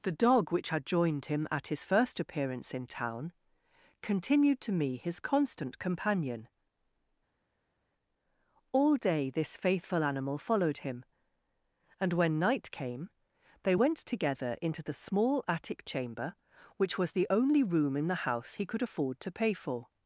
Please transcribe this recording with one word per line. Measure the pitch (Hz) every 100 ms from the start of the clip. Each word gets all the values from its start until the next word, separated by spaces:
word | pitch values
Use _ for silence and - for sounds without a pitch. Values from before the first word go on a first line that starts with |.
The | 196 160
dog | 233 254 170
which | 170 -
had | 160 -
joined | 175 170 147 -
him | 151 156
at | 147 -
his | 151
first | - 196 247 -
appearance | 160 151 135 127 -
in | 131 123
town | - 120 117 160 _ _ _ _ _ _ _
continued | - 196 - 285 285 269
to | -
me | 185 143 127
his | 170 170
constant | - 285 277 - 131 -
companion. | 185 175 214 196 139 117 117 _ _ _ _ _ _ _ _ _ _ _ _ _ _ _ _ _ _ _ _ _ _
All | 262 294
day | 285 196 156 135
this | 156 156 -
faithful | 185 185 - 170
animal | 147 135 135 147
followed | - 220 170 143
him, | 139 123 - _ _ _ _ _ _ _ _ _
and | 185
when | 170 165 156
night | 185 277 -
came, | - 131 123 180 _ _ _ _ _
they | 196
went | 185 277 330
together | - 220 151 135 123 117
into | 165 156
the | 156
small | 143 - 196 233 285 -
attic | 165 - - -
chamber | 143 123 117 135 - _ - - _
which | 190 -
was | 180
the | 190 180
only | 196 262 302
room | 220 165 143 139
in | 160
the | 175 -
house | 120 -
he | - 196
could | 220
afford | 240 - 135 127
to | 190
pay | - 226
for. | 196 - 123 123 _